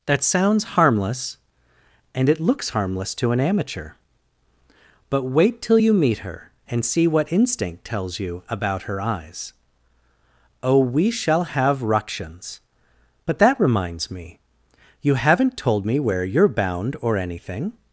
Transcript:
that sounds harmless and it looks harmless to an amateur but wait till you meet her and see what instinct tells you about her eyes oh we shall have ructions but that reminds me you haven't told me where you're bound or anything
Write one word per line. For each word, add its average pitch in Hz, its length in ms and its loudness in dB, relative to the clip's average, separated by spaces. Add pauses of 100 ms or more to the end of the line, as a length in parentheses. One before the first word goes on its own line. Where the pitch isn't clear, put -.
that 143 160 0
sounds 202 520 0
harmless 120 640 2 (760)
and 131 120 2
it 160 140 2
looks 208 280 0
harmless 95 460 -2
to 120 160 0
an 120 80 0
amateur 139 520 -2 (1200)
but 135 140 -2
wait 160 360 2
till 226 160 4
you 220 180 4
meet 143 260 2
her 85 320 -12 (180)
and 120 160 -2
see 165 200 0
what 156 280 2
instinct 113 500 0
tells 95 340 -6
you 90 300 -6
about 98 360 -4
her 98 180 -6
eyes 90 500 -6 (1120)
oh 131 140 4
we 139 340 2
shall 175 320 0
have 139 400 0
ructions 101 760 -4 (640)
but - 140 -2
that 247 200 4
reminds 95 500 0
me 87 300 -12 (640)
you 139 140 2
haven't 170 420 2
told 104 280 0
me 120 140 0
where 98 240 -2
you're 123 240 2
bound 98 540 -2
or 113 160 0
anything 92 560 -6 (200)